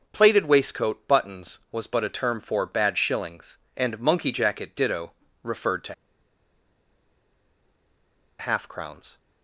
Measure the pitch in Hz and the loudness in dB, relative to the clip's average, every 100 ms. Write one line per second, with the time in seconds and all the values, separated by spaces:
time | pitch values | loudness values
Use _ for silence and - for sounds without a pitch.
0 | _ - 214 202 156 143 131 - 110 - | _ 6 6 6 6 4 4 -2 -4 -4
1 | - 139 101 95 90 - _ 113 - 120 | 2 2 2 -14 -14 -18 _ -10 -4 -2
2 | 107 - 123 117 - 104 92 113 104 95 | -2 -4 -4 -4 -4 -2 -2 0 0 0
3 | - 120 87 85 - - _ - 127 110 | -2 -2 -6 -12 -20 -20 _ -4 -4 0
4 | 127 175 139 117 107 - 92 - 127 87 | 0 2 -2 0 0 0 -10 -2 -2 -2
5 | 85 _ _ _ 117 113 113 92 - - | -8 _ _ _ -8 -4 -2 -2 -6 -16
6 | _ _ _ _ _ _ _ _ _ _ | _ _ _ _ _ _ _ _ _ _
7 | _ _ _ _ _ _ _ _ _ _ | _ _ _ _ _ _ _ _ _ _
8 | _ _ _ - - 110 - - 78 76 | _ _ _ -12 -4 -4 -4 -10 -10 -12
9 | - - _ _ | -20 -20 _ _